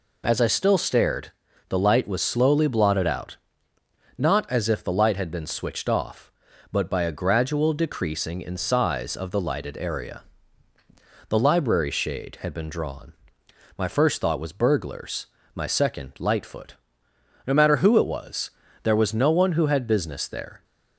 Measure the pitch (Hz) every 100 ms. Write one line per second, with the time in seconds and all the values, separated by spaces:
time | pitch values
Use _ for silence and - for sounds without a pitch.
0 | _ _ - 117 117 - 202 196 - 123
1 | 87 65 - _ _ _ _ 92 101 117
2 | 107 92 - 120 131 147 151 113 104 98
3 | 87 65 - - _ _ _ _ _ _
4 | _ - 147 208 - 123 104 107 - 92
5 | 110 98 87 85 78 - 85 - - 110
6 | 64 - - _ _ - - 101 92 92
7 | 85 73 92 110 131 147 156 151 160 -
8 | 82 78 - 87 - 90 - 123 98 67
9 | 60 - 92 101 85 69 71 69 87 73
10 | 62 - - _ _ _ _ _ _ _
11 | _ - - 110 131 170 135 90 73 -
12 | - 67 52 - 90 80 80 82 76 67
13 | 69 - _ _ _ _ - - 92 -
14 | 156 - 87 76 80 92 120 143 69 50
15 | - - - _ _ - 76 - 139 -
16 | 69 - 87 113 - 53 - - _ _
17 | _ _ _ _ - 139 151 143 185 233
18 | 78 67 - - - _ _ _ 110 107
19 | 107 110 139 165 185 160 151 143 117 107
20 | 82 71 - 57 50 - _ _ _